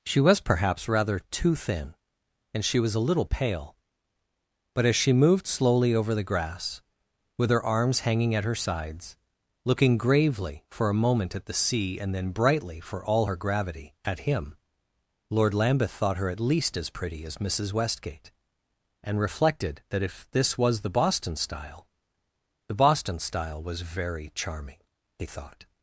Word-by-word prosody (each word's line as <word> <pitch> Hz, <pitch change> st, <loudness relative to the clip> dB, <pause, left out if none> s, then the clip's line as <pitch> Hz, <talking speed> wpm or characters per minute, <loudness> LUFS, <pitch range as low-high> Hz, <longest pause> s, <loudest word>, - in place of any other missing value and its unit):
She -, -, +2 dB
was 190 Hz, +8 st, +7 dB
perhaps 100 Hz, -6 st, 0 dB
rather 110 Hz, -3 st, +1 dB
too 170 Hz, -, 0 dB
thin, 75 Hz, -, -6 dB, 0.6 s
and 110 Hz, -2 st, -2 dB
she 125 Hz, -, +3 dB
was 115 Hz, -2 st, 0 dB
a 110 Hz, +1 st, +1 dB
little 170 Hz, -1 st, +2 dB
pale; 90 Hz, -, -4 dB, 1.0 s
but 125 Hz, -, +1 dB
as 120 Hz, -2 st, +5 dB
she 135 Hz, +4 st, +5 dB
moved 165 Hz, +9 st, +6 dB
slowly 125 Hz, -2 st, +3 dB
over 110 Hz, 0 st, +1 dB
the 105 Hz, -, -2 dB
grass, 90 Hz, -1 st, -4 dB, 0.6 s
with 120 Hz, -1 st, +1 dB
her 115 Hz, -2 st, +3 dB
arms 120 Hz, +3 st, +2 dB
hanging 115 Hz, 0 st, +1 dB
at 105 Hz, -1 st, 0 dB
her 115 Hz, 0 st, -1 dB
sides, 85 Hz, -5 st, -5 dB, 0.5 s
looking 130 Hz, -1 st, +4 dB
gravely 120 Hz, -, +1 dB
for 115 Hz, -2 st, -1 dB
a 105 Hz, +2 st, +1 dB
moment 115 Hz, -7 st, +1 dB
at -, -, -8 dB
the -, -, -9 dB
sea 95 Hz, -6 st, +1 dB
and 95 Hz, -1 st, -4 dB
then 95 Hz, 0 st, -4 dB
brightly, 115 Hz, -, +1 dB
for 90 Hz, +1 st, -10 dB
all 110 Hz, 0 st, +2 dB
her 100 Hz, -2 st, -3 dB
gravity, 90 Hz, -7 st, -4 dB
at -, -, -4 dB
him, -, -, -3 dB, 0.7 s
Lord 110 Hz, -1 st, +3 dB
Lambeth 120 Hz, +1 st, +2 dB
thought 100 Hz, -3 st, -2 dB
her 95 Hz, 0 st, -2 dB
at 90 Hz, +5 st, -7 dB
least 150 Hz, -, +1 dB
as 85 Hz, -1 st, -4 dB
pretty 80 Hz, -4 st, -8 dB
as 80 Hz, -, -9 dB
Missus 100 Hz, 0 st, -1 dB
Westgate, 115 Hz, 0 st, -3 dB, 0.7 s
and 105 Hz, 0 st, -3 dB
reflected 105 Hz, -, 0 dB
that 100 Hz, -1 st, -2 dB
if 90 Hz, -1 st, -7 dB
this 130 Hz, 0 st, +3 dB
was 120 Hz, -3 st, +2 dB
the 105 Hz, -, -5 dB
Boston 105 Hz, -, +1 dB
style 70 Hz, -, -5 dB, 0.8 s
the -, -, -6 dB
Boston 135 Hz, -, +4 dB
style 80 Hz, -2 st, -4 dB
was 85 Hz, 0 st, -7 dB
very 85 Hz, -3 st, -7 dB
charming. 70 Hz, -3 st, -7 dB, 0.4 s
He -, -, -8 dB
thought -, -, -14 dB
105 Hz, 165 wpm, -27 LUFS, 90-120 Hz, 1.0 s, was